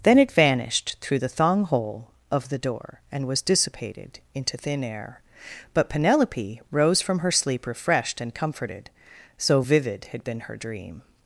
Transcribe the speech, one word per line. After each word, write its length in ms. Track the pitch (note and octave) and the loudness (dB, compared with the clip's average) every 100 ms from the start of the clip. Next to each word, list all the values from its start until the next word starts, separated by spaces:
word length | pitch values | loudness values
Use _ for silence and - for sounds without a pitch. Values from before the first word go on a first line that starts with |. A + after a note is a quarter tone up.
Then 140 | G#3 C4 | 8 8
it 140 | C4+ | 6
vanished 640 | - D3+ B2+ A#2 - - - | 6 4 4 -2 -4 -6 -10
through 200 | - C#3 | -4 -2
the 100 | B2+ | -2
thong 340 | - D#3+ G3 | 0 2 2
hole 420 | F#3 C3 G#2+ G#2+ A#2 _ _ | 2 0 0 -10 -14 _ _
of 180 | C#3+ - | -4 -2
the 80 | C3+ | -6
door 440 | C3+ A2+ - - _ | -4 -6 -12 -20 _
and 160 | C#3 C3 | -6 -4
was 140 | C3+ | -2
dissipated 800 | - F#3+ - - A2 - - - _ | 2 2 2 -6 -12 -12 -18 -20 _
into 240 | C#3 C3 | -8 -6
thin 280 | - D3 C#3+ | -6 -4 -4
air; 380 | B2 G#2+ - B2 _ - - - - | -4 -8 -12 -18 _ -20 -20 -18 -2
but 160 | - - | 0 0
Penelope 720 | D3+ D#3+ D4 C4+ - G2+ A2+ _ | 2 4 4 2 -2 -8 -10 _
rose 300 | D3 D3+ F#3 | 2 4 2
from 180 | - F#3 | 0 0
her 120 | F3+ | 0
sleep 360 | - - B2+ - | 0 0 -2 -4
refreshed 540 | A#2 - D#3 - - | -6 0 0 0 -8
and 120 | A#2+ | -10
comforted, 560 | - D#3 - A2+ F#2+ - _ - - - _ | -4 -6 -4 -8 -10 -16 _ -20 -20 -20 _
so 240 | - C#3 | 2 2
vivid 460 | B2+ D3+ B2+ G2 - | 4 2 2 -8 -10
had 120 | B2 | -10
been 180 | A#2+ A2+ | -8 -10
her 160 | A2+ A2 | -10 -12
dream. 460 | A2+ G#2+ F#2 E2 _ _ | -10 -10 -12 -16 _ _